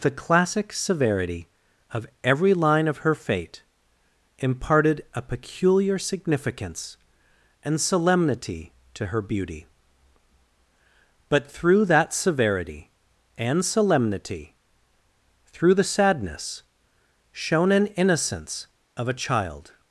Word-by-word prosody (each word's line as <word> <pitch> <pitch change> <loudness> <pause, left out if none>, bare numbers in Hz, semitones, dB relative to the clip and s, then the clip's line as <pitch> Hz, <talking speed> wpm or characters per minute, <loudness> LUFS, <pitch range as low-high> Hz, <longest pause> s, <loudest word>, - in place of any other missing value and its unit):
The 145 - +2
classic 175 +7 +1
severity 95 - -1 0.4
of - - -7 0.2
every 165 +10 +4
line 155 -2 +3
of 150 - -2
her 160 -1 +2
fate 120 - -5 0.8
imparted 155 +4 +2
a 120 - -6
peculiar 185 +11 0
significance 150 - -5 0.7
and 155 +2 -2
solemnity 160 - 0 0.2
to - - -6
her 115 -1 -3
beauty. 90 -6 -7 1.6
But 145 -1 +1
through 180 +8 +4
that 160 -4 +4
severity 100 - -1 0.5
and 135 +11 0
solemnity, 115 - 0 0.9
through 180 +3 +3
the 200 - +4
sadness, 180 - -1 0.7
shone 165 - +1
an 200 +1 +5
innocence 175 - -1 0.3
of 120 0 -5
a 130 - -1
child. 105 - -4
150 Hz, 100 wpm, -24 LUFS, 110-180 Hz, 1.6 s, an